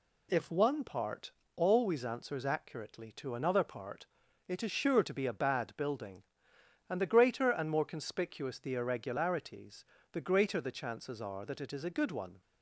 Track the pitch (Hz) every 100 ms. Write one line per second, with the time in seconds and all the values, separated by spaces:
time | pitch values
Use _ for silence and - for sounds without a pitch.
0 | _ _ _ 165 - 170 226 302 247 131
1 | 107 - - _ _ - 175 226 226 151
2 | 120 117 - 139 135 151 - 123 104 -
3 | 113 - 139 120 151 190 160 113 98 -
4 | - _ _ _ - - 220 - 277 254
5 | - 139 131 107 139 131 110 - 143 139
6 | 104 90 _ _ _ _ _ _ _ 180
7 | 180 226 247 - 262 180 156 156 147 160
8 | - - 175 - 135 - 139 127 123 123
9 | 127 123 175 170 - 101 104 - _ _
10 | _ 165 143 190 208 185 127 - 131 113
11 | - 113 104 98 101 135 135 139 165 175
12 | 277 139 90 95 _ _